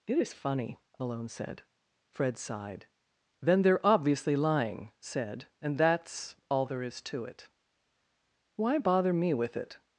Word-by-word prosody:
"It - - 0
is - - +1
funny," 135 -4 -4 0.2
Malone 120 -2 -5
said. 110 - -9 0.5
Fred 130 -4 -2
sighed. 100 -4 -8 0.6
"Then 180 +3 +6
they're 190 0 +5
obviously 145 -8 +5
lying," 140 -8 0
said, 125 0 -6 0.2
"and 145 -2 -2
that's 165 +1 +2
all 135 -1 +2
there 130 -2 -5
is 125 -1 -7
to - - -6
it. - - -15 1.1
Why 235 +8 +2
bother 185 - +3
me 170 -1 +2
with 120 -2 -2
it?" - - -8
140 Hz, 145 wpm, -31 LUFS, 120-170 Hz, 1.1 s, Then